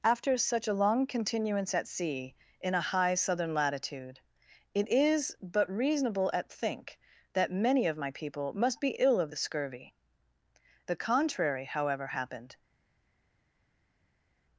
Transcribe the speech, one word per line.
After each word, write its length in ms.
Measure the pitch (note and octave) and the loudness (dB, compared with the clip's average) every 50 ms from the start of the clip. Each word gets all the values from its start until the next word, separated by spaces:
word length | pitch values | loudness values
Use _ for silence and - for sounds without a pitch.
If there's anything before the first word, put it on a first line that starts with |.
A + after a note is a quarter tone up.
| - | 4
After 320 | A3 A#3+ - - C#4 C4 | 2 2 2 2 0 2
such 320 | A#3+ - - A#3+ A3+ - | 2 2 0 0 -2 0
a 60 | A3 G3+ | 0 0
long 320 | G3 G3+ G#3 A3+ C4 C4+ | 2 4 4 4 2 0
continuance 680 | C4+ - A#3+ A3 - - A3+ G#3+ G#3+ G3+ G3+ G3 - - | 0 -2 -4 -2 0 -2 0 0 0 0 0 0 0 -2
at 120 | - A2+ | -2 -2
sea, 480 | - - - F3 D#3+ C#3 C3 B2+ B2+ - _ - _ _ _ | -4 -6 -4 -2 -2 -2 -4 -6 -10 -14 _ -20 _ _ _
in 140 | - F#3 F#3 | -4 0 0
a 80 | F3+ | 0
high 320 | D#3 - - F#3 F3+ F3+ F#3 | 0 0 0 2 2 2 2
southern 400 | F3 - - F3+ E3+ E3+ E3 D#3 | 0 0 0 0 0 0 0 2
latitude, 680 | D3+ D3 C#3+ C#3+ C3+ - - D3 C3+ C3 C3 C3 - _ _ _ _ _ _ - - _ _ _ | 2 2 2 0 -2 -6 -8 -8 -10 -10 -12 -14 -18 _ _ _ _ _ _ -20 -20 _ _ _
it 160 | G3+ G#3 - | -2 0 4
is 460 | A3+ C4 D4 D4+ D#4 D#4 C4+ - - _ | 4 6 6 6 4 2 0 -4 -8 _
but 280 | G3+ F3 F3+ G#3 G#3 - | -14 -2 0 0 0 2
reasonable 600 | F#3+ G#3 B3+ C#4+ D#4 D4 C#4 A#3+ G3 G3 F#3+ G3 - | 0 0 2 2 2 2 0 0 0 0 0 0 0
at 160 | F3+ - _ | -2 -4 _
think 480 | - - - G3+ C3+ - - - - _ _ _ - - _ _ _ | -8 -4 -4 -4 -4 -4 -10 -18 -20 _ _ _ -20 -20 _ _ _
that 180 | F#3+ F3+ - | 0 0 0
many 340 | F3+ F#3 G#3+ B3 C#4 C#4 G#3 | 0 0 2 4 4 4 2
of 120 | E3 D3+ | 2 0
my 120 | D#3 D3 C#3 | 0 -4 -6
people 420 | C3+ - D#3 D3 - D3 C#3+ C#3 - | -4 -6 -8 -6 -4 -4 -4 -4 0
must 260 | F#3+ A3+ C4 A#3+ - | 0 0 0 0 0
be 160 | C#4 C4+ - | -2 -2 0
ill 220 | - B3 C4+ B3 F#3+ | 4 4 4 4 4
of 120 | E3 D3 | 2 -2
the 60 | D3+ | -4
scurvy. 580 | - - - - D3+ C#3+ C3+ C3 B2 - G#2 _ _ _ _ _ _ _ _ _ _ _ _ _ _ _ _ _ _ _ | -8 -8 -4 -4 -4 -4 -4 -8 -12 -16 -20 _ _ _ _ _ _ _ _ _ _ _ _ _ _ _ _ _ _ _
The 100 | - F3 | -4 -4
contrary, 680 | - - A3+ A#3 C4+ D#4 D4+ - - E3+ D3 C#3 C3 C3+ | -4 0 2 2 2 2 0 0 0 0 0 0 -2 -6
however, 440 | - - D3+ D3 D3 C#3 C3+ C#3 B2+ | -6 -2 0 0 0 0 -2 -4 -6
happened. 480 | - C3+ B2+ - C3 A#2 A#2+ C3 - _ _ _ _ _ _ _ _ _ _ _ _ _ _ _ _ _ _ _ _ _ _ _ _ _ _ _ _ _ _ _ _ _ _ _ _ _ _ _ _ | -4 -6 -6 -6 -8 -12 -12 -14 -20 _ _ _ _ _ _ _ _ _ _ _ _ _ _ _ _ _ _ _ _ _ _ _ _ _ _ _ _ _ _ _ _ _ _ _ _ _ _ _ _